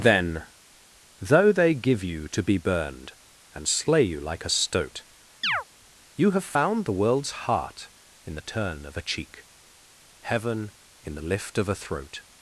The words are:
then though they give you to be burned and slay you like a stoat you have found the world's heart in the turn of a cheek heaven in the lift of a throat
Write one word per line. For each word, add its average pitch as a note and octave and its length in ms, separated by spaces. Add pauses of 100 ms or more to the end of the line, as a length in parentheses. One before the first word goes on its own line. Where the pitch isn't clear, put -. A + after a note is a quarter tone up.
then F2+ 460 (720)
though E3 300
they E3+ 240
give B2 280
you D#2+ 260
to - 120
be G2 160
burned D2+ 560 (420)
and D2+ 140
slay D#3 340
you E2 200
like D#2+ 240
a - 40
stoat - 540 (1120)
you G3 140
have F#3 260
found F#3 320
the F#2+ 140
world's B2 480
heart G2 420 (340)
in D#2+ 120
the D2 120
turn E2 380
of C#2+ 100
a F2 60
cheek - 440 (760)
heaven A2+ 500 (340)
in D2+ 120
the D2 100
lift F#2+ 320
of G2+ 100
a G2+ 60
throat - 480 (200)